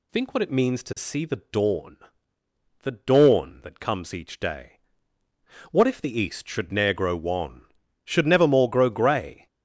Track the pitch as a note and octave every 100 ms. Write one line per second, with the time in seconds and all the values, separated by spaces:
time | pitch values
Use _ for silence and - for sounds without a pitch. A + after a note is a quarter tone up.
0 | _ A3+ B3+ C4 G#3 C3 B2+ B2+ - -
1 | - C#3+ D#3+ G#2+ _ G#2+ G#2 F2 - -
2 | - _ _ _ _ _ _ _ C3+ A#2
3 | - C3+ D3 G2+ C2+ - - _ - G2
4 | F2 F2+ D#2+ - F2+ D2 B1+ _ _ _
5 | _ _ _ _ _ - - E3 B3 -
6 | D3 A2+ F#2 - - - E2+ G2+ G2+ F#2
7 | F#2 F2 E2+ F2+ D#2 - _ _ _ _
8 | - - D3+ F3+ D#3+ C3+ B2 B2 B2+ G#2+
9 | A#2+ D3 C#2+ - _ _